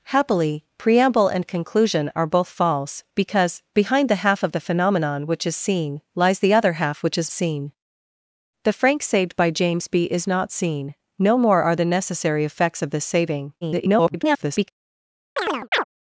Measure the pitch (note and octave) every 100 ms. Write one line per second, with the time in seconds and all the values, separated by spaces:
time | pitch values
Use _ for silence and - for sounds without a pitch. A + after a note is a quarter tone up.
0 | - C4+ C#4 F#3 D#3 D3+ _ _ A3+ A#3
1 | C4 A#3 G3 F3+ F3 F3 E3 G#3+ A3 D#3+
2 | D3 - D#3+ F3+ F3+ - F3 C#3+ C#3+ -
3 | _ - F#3+ G3+ F3 - _ - G3+ C4+
4 | C4+ G3 G3+ G3 F3 D#3 - F3 F#3 F#3
5 | D3+ C#3+ D3+ E3 E3+ - - F#3+ D3+ C#3+
6 | _ - F3+ F#3+ F#3+ G#3+ G#3 D#3+ D3+ D3
7 | E3 - E3 - E3+ D3+ C#3+ _ _ _
8 | _ _ _ _ _ _ G#3+ - B3+ C#4+
9 | - G3+ F#3 - E3+ E3 F3 E3+ - F3
10 | E3+ F3 F#3+ F#3 F#3 - E3+ D3 C#3 -
11 | _ - G3 B3 A#3 F#3 D#3+ E3 F3 F3+
12 | - F3 E3 D3+ D3+ - E3+ - D3+ D3+
13 | - F3 E3 D3 C#3+ _ E3 E3 - G#3+
14 | E3+ E3+ D4+ D4+ D3 F3 F#3+ _ _ _
15 | _ _ _ - G4 C4+ A#3 A4+ - _